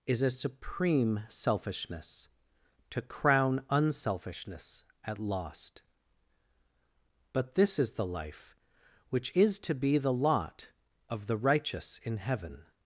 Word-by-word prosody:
Is 130 -2 +2
a 135 -1 +4
supreme 130 -3 0
selfishness - - -2 0.6
to - - -4
crown 135 -2 +3
unselfishness 145 -9 -1 0.2
at 110 -2 -6
lost? 95 -6 -6 1.5
But 130 0 -2
this 195 0 +5
is 130 -6 +2
the 110 - -2
life 85 -4 -9 0.5
which 125 0 -1
is 200 +2 +6
to 160 -5 -2
be 140 +2 +3
the 135 -3 +1
lot 130 - +1 0.4
of 105 -3 -6
the 115 - 0
righteous 145 +6 +1
in 115 -2 -3
heaven. 105 -5 -5
130 Hz, 115 wpm, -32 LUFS, 110-145 Hz, 1.5 s, is